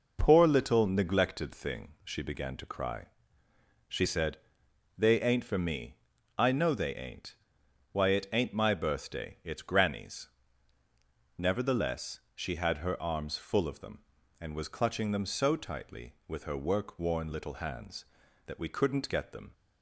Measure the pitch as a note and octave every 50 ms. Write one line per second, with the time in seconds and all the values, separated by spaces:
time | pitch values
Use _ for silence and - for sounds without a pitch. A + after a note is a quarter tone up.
0 | _ _ _ - - - D3+ E3 E3+ D#3+ C#3+ C3 B2 - A#2+ A2+ A2 F#2+ F#2+ G2
1 | G2 E2+ G2 F#2+ F#2 - - - E2 C2+ - - - D2 B1+ A1+ - - - _
2 | _ - - - C#2+ C#2 D2 - C#2+ C2 C2 - - - - - C2+ B1 A1+ G#1+
3 | - _ _ _ _ _ _ _ _ _ _ _ _ _ _ _ _ _ - -
4 | F#2 - - F2+ D#2+ D#2 C#2+ - _ _ _ _ _ _ _ _ _ _ _ -
5 | A2 A2 A#2 - - B2 B2 B2 A2+ - G#2+ F#2 F2 E2+ D2+ C2 A#1 A#1+ - _
6 | _ _ _ _ _ _ _ - A2+ B2+ C3 C#3+ E3+ E3+ C#3+ G2 E2 C#2+ - G1+
7 | B1+ B1+ G#1 - - - - _ _ _ _ _ _ _ _ _ _ _ - G2
8 | F#2+ F#2+ G2 G2+ - - - A#2 B2 G#2 G2 G#2+ G#2+ G#2+ G#2 E2 E2+ D#2 D2 C#2+
9 | - - - B1+ G#1+ - - _ _ E2+ D2+ - - - F2+ G2 F#2+ E2 B1+ A1
10 | G1+ G1+ - - - _ _ _ _ _ _ _ _ _ _ _ _ _ _ _
11 | _ _ _ _ _ _ _ - F2 F2+ F#2+ A#2 B2+ C3+ C3 A2+ D#2 C2 B1 -
12 | - - - - _ _ _ - - - F2 E2 F2 E2+ E2 D2+ E2 F2+ F2+ -
13 | - E2+ D#2+ D#2 D2+ D2+ - - - - - G#2 E2+ D2+ - - - G#1+ - -
14 | _ _ _ _ _ _ _ _ E2 D#2 D2+ D#2 D2+ - - - A#2+ A2+ - -
15 | A2 G#2 G#2 G2+ G2+ F#2+ - - C#3 C#3+ D#3+ D#3 - - E2 B1 - - - G#1+
16 | A#1+ B1 _ _ _ - D#2+ D2+ - E2 D2 C2+ C#2 D#2+ G2 G#2 - - - -
17 | E2+ E2+ E2 E2 D#2+ D#2 D2+ D2+ - D2+ C2+ - E2+ D2+ B1+ A#1 A1 G1+ - -
18 | - _ _ _ _ _ _ _ _ - - - E2 D#2 - - - C3+ B2 C#3
19 | B2+ - - D2+ - - - A1 G1+ - - _ _ _ _ _